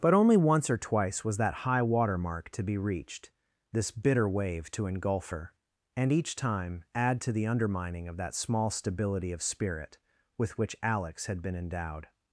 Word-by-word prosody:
But 170 +3 +7
only 220 +3 +9
once 155 -5 +6
or 120 - +3
twice 100 -2 0
was 110 -2 -1
that 105 -3 +2
high 125 -1 +2
water 115 -4 +3
mark 85 -1 -5
to 115 - -5
be 105 +1 -1
reached, 95 -5 -5 0.4
this 110 -5 0
bitter 120 +1 +3
wave 90 -5 -3
to 105 -3 -3
engulf 95 0 -2
her, 90 -1 -9 0.4
and 130 +2 +3
each 160 +1 +1
time 90 -9 -3
add 120 0 +2
to 125 - -1
the 110 0 0
undermining 90 -7 -1
of 85 0 -10
that 90 -3 -6
small 110 -2 +1
stability 95 -2 -2
of 85 - -8
spirit - - -3 0.4
with - - -2
which 110 -2 -2
Alex 105 -7 -2
had 95 -5 -5
been 95 -2 -4
endowed. 85 -3 -7
100 Hz, 185 wpm, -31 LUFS, 90-115 Hz, 0.4 s, only